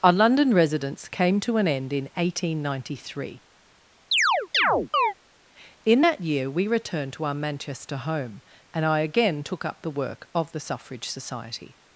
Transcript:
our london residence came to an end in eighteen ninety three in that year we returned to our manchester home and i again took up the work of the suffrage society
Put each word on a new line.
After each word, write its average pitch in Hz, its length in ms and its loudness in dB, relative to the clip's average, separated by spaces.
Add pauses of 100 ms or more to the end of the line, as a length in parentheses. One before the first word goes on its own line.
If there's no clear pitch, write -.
our 180 100 10
london 240 420 6
residence 147 520 2
came 190 340 2
to 226 160 0
an 208 100 2
end 135 260 -2
in 139 240 -4
eighteen 170 460 -2
ninety 139 400 -6
three - 400 -10 (2500)
in 233 200 6
that - 200 2
year 143 300 -2
we 165 160 0
returned 185 480 -4
to 160 120 -6
our 143 100 -2
manchester 147 640 -6
home 131 440 -6 (320)
and 160 140 0
i 156 140 2
again 156 420 0
took - 200 -8
up - 200 -8
the 165 80 -4
work 135 420 -8
of 160 180 0
the 156 80 -8
suffrage - 480 -10
society - 680 -12 (180)